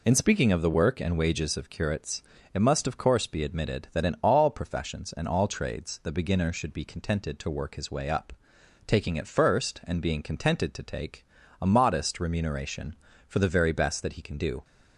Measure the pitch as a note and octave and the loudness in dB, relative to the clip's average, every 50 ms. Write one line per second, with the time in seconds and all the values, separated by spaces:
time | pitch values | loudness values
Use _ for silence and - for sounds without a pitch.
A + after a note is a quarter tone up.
0 | _ - C#3+ - - G3+ A3 G3+ C#3 A2 F#2 E2 E2 F2 D#2 E2 F2 B2 - - | _ 4 4 4 4 4 4 6 6 4 4 4 2 2 4 4 4 4 2 0
1 | - E2+ E2+ D#2+ D#2+ E2 D#2+ D#2 D#2 D2+ - D#2+ D2+ _ - - E2 D2 D#2 D2+ | -2 -2 0 2 2 2 2 0 -2 -2 -4 -6 -8 _ -4 -2 -2 -2 -2 -4
2 | _ - - - _ _ - - - _ - F#2 G#2+ C3 D3 - - C3+ - - | _ -8 -10 -10 _ _ -20 -20 -20 _ 0 2 4 4 4 2 0 -4 -4 2
3 | - B2+ B2+ A2+ - - - D#2+ D2+ D2 D#2+ E2 D#2 C2+ C2 C2+ - - _ E2+ | 2 2 2 2 0 -2 -4 -4 -4 -2 -2 -4 -4 -4 -4 -8 -8 -4 _ 0
4 | D#2+ F2 D2+ - - G#2 B2+ D3 D3+ D3 - - - - - B1+ - - - C#2 | 0 0 -2 2 2 4 4 6 4 2 0 -4 -10 -6 -6 -6 -6 -6 -10 -10
5 | - - - - E2 - - F#2 G2+ G#2 - - D2+ B1+ A1+ - - - - - | -12 -10 -8 -6 -4 -2 2 0 0 0 0 -4 -4 -4 -4 -8 -10 -12 -14 -8
6 | _ E2+ D2 E2+ E2+ F2 F#2+ F#2 E2+ E2 D#2+ - - D2+ - D#2 D2+ - - F2 | _ -4 -2 -2 0 2 2 2 2 0 -2 -4 -8 -8 -8 -8 -10 -8 -10 -10
7 | - - G#2 G2+ - D#2+ C#2+ - - E2+ D2 C#2+ C#2+ D2 - - C#2+ - - C#2+ | -4 -2 -2 -2 -2 -6 -10 -6 -6 -4 -4 -4 -6 -6 -8 -10 -10 -6 -6 -6
8 | C#2 C#2+ D#2 - - - - _ _ _ _ _ - _ _ _ - - - G#3+ | -2 -2 -2 -2 -2 -6 -20 _ _ _ _ _ -20 _ _ _ -2 0 0 0
9 | - - E2+ D2 - - - - D#3 C3+ F#2 C3 - - - - - - F2 F2 | 2 0 -4 -4 -6 -2 2 2 4 4 4 2 -2 -4 -8 -12 -6 -4 -4 -2
10 | D#2+ E2+ D#2 D2+ - - D#2 - - D3+ E3 - - - - - - - - C#2 | 0 0 -2 -2 -4 -6 -8 -2 0 0 0 0 -2 -4 -4 -12 -12 -10 -8 -8
11 | D2 - - - _ _ _ - - - - _ F2 F#2+ G2+ A#2+ C3 A#2+ - D2 | -8 -10 -12 -18 _ _ _ -20 -20 -20 -12 _ 0 4 6 6 6 4 2 0
12 | C#2+ - - - F2+ E2 E2 E2 D#2+ D#2+ D2 C2+ D2 - - - - C#2+ - _ | -2 -4 -4 -4 -4 -2 -2 -2 -2 -2 -4 -4 -6 -8 -8 -10 -10 -10 -12 _
13 | - - - - _ _ - G2+ G2 F#2 E2 F2+ E2+ E2 D#2 - D2+ D2+ - - | -20 -20 -20 -20 _ _ 0 2 2 4 4 4 4 4 2 2 0 0 0 -4
14 | - E2 D2+ - - - D2+ D2 E2+ D#2 B1 C2 - _ _ _ _ _ _ | -6 -8 -8 -8 -12 -10 -6 -4 -2 -2 -4 -6 -10 _ _ _ _ _ _